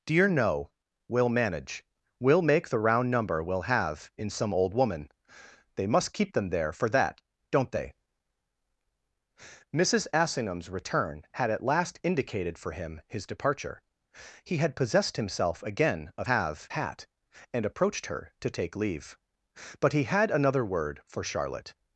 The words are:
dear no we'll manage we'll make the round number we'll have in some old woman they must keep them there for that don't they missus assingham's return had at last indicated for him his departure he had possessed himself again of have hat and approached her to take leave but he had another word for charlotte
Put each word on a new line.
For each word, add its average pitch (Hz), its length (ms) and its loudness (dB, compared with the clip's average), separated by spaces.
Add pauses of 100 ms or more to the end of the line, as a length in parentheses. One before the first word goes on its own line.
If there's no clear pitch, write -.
dear 170 200 4
no 101 440 2 (360)
we'll 120 220 2
manage 104 560 -2 (340)
we'll 143 220 6
make 156 280 4
the 120 100 0
round 117 320 4
number 92 320 0
we'll 90 260 -2
have 92 480 -2
in 107 140 -6
some 110 200 -2
old 92 220 2
woman 101 360 0 (680)
they 95 100 0
must 143 300 2
keep 202 180 -2
them 98 160 0
there 80 240 0
for 120 160 -2
that 104 320 0 (300)
don't 135 200 2
they 69 220 -6 (1800)
missus 185 400 2
assingham's 101 600 0
return 90 600 -4
had 120 180 0
at 107 120 -2
last 165 380 0
indicated 113 560 -2
for - 140 -8
him 80 360 -10
his - 200 -10
departure - 560 -4 (600)
he 180 140 -4
had 147 180 0
possessed 156 420 2
himself 95 440 -2
again 104 560 -2
of 101 120 -4
have 90 420 -2
hat 123 360 -6 (460)
and 117 120 -2
approached - 420 -2
her - 340 -8
to 120 100 -4
take 92 240 -6
leave 98 420 -4 (640)
but 143 140 4
he 147 100 4
had 202 300 2
another 139 320 4
word 78 420 -2
for - 160 -8
charlotte 67 540 -6 (180)